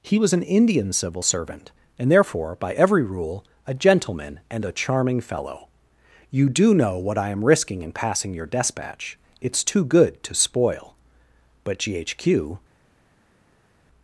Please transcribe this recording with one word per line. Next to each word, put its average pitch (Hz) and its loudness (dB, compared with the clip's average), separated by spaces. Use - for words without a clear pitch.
He 208 0
was 208 2
an 180 0
Indian 180 2
Civil 90 -4
Servant, 80 -6
and 127 0
therefore, 90 2
by - -4
every 185 4
rule, 92 -6
a 135 -6
gentleman 90 2
and 110 -6
a 90 -6
charming 127 0
fellow. 71 -10
"You 135 2
do 190 4
know 110 2
what 101 -2
I 101 -2
am 101 -4
risking 117 2
in 80 -10
passing 104 -6
your 82 -8
despatch! - -8
It's - -6
too 196 0
good 143 4
to - -12
spoil, - 0
but 101 -6
G. 101 -6
H. 82 -8
Q. 98 -2